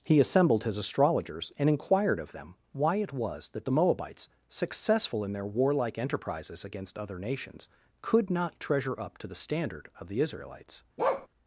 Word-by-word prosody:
He 155 -3 +6
assembled 140 - +6
his 110 -3 -2
astrologers 85 -4 +2
and 145 +1 +3
inquired 190 +7 +2
of - - -9
them, 75 +6 -15 0.2
why 155 +7 +1
it 210 -8 -3
was 120 -5 -5
that 110 - -10
the 130 - -2
Moabites, 160 +7 +1 0.2
successful 215 - +2
in 100 0 -5
their 100 0 -5
warlike 125 +3 0
enterprises 100 - -4
against 95 -2 -10
other 100 -3 -8
nations, 130 +7 -6 0.3
could 225 -3 +3
not 175 -2 -2
treasure 135 -3 -1
up - - -9
to - - -9
the - - -12
standard - - -1
of - - -13
the - - -2
Israelites. - - -5
130 Hz, 165 wpm, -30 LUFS, 100-155 Hz, 0.3 s, He